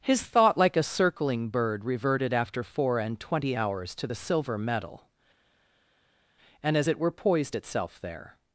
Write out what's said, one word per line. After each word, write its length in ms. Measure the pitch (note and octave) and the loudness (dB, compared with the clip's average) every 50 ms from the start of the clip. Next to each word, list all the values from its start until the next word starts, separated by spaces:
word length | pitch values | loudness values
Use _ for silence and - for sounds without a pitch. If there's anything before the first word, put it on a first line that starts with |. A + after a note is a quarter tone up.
| - | 2
His 200 | - C4+ B3 - | 2 0 0 0
thought 340 | - - A#3+ A3 A3 - | 0 4 6 6 6 6
like 180 | - F#3 F#3 - | 4 2 4 4
a 80 | E3 D3+ | 2 0
circling 640 | - - - F#3+ F3+ - - D3+ C#3 B2 A#2 A#2 A2 | 0 0 2 2 2 2 0 0 0 0 0 -2 -2
bird 360 | G#2 B2 A#2 A2+ G#2+ G#2 G#2 | 0 0 0 0 -2 -4 -2
reverted 480 | B2 B2+ A#2 A#2+ C#3 C3+ C3 C3 B2 B2 | -4 -4 -2 0 0 0 0 0 0 2
after 300 | A#2 A#2 - - B2 A#2 | 0 0 0 -4 -8 -8
four 340 | - - - C#3+ B2+ B2 | -4 -2 0 0 2 2
and 220 | A#2 G#2+ A2 A2+ G#2+ | 0 -2 -2 -4 -8
twenty 360 | - - E3+ D#3 C#3 C3+ B2+ | -4 -4 -4 -2 -2 -2 -2
hours 380 | A#2 A2 G#2 G2 F#2+ F#2 F#2 - | 0 -2 -2 -2 -4 -6 -10 -8
to 100 | - - | -8 -6
the 100 | A#2 A#2+ | -6 -6
silver 420 | - - - F3+ D#3+ C#3+ C3 A2+ | -8 -2 0 0 0 0 -2 -4
medal, 520 | G#2 G#2+ A#2+ A#2+ A2 - - - - _ _ _ _ _ _ _ _ _ _ _ _ _ _ _ _ _ _ _ _ _ _ _ _ _ _ _ _ _ _ _ _ | -4 -2 -2 -2 -4 -4 -8 -14 -18 _ _ _ _ _ _ _ _ _ _ _ _ _ _ _ _ _ _ _ _ _ _ _ _ _ _ _ _ _ _ _ _
and 160 | - D3+ D#3 D3+ | -2 0 2 2
as 100 | C#3+ | 2
it 140 | E3 D#3 - | 2 0 2
were 100 | E3 E3+ | 0 -2
poised 460 | E3 - - G#3 F3 D#3+ C#3+ - - | -2 0 2 2 2 2 0 -2 -4
itself 440 | G#2+ - - - A#2 F#2 E2+ - - | -8 -8 -4 -2 -2 -2 -4 -8 -12
there. 380 | - F2 E2 E2+ - - - _ _ _ | -10 -10 -10 -10 -14 -18 -20 _ _ _